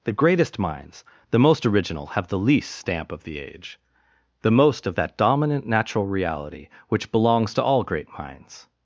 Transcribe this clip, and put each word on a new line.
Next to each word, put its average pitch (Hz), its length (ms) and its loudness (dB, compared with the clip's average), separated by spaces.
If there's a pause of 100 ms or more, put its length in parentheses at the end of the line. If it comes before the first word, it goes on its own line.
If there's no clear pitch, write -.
The 113 100 -4
greatest 165 440 2
minds, 76 460 -8 (260)
the 113 80 2
most 147 260 4
original, 87 440 0 (100)
have 92 120 -4
the 95 100 -2
least 135 320 2
stamp 82 400 -6
of 80 120 -12
the 78 140 -12
age, - 420 -16 (640)
the 113 80 2
most 131 380 4
of 87 80 -4
that 80 200 -4
dominant 139 520 0
natural 110 400 -2
reality 76 640 -6 (200)
which - 220 -2
belongs 113 420 2
to 127 100 0
all 127 200 2
great 78 340 -6
minds. - 500 -16 (180)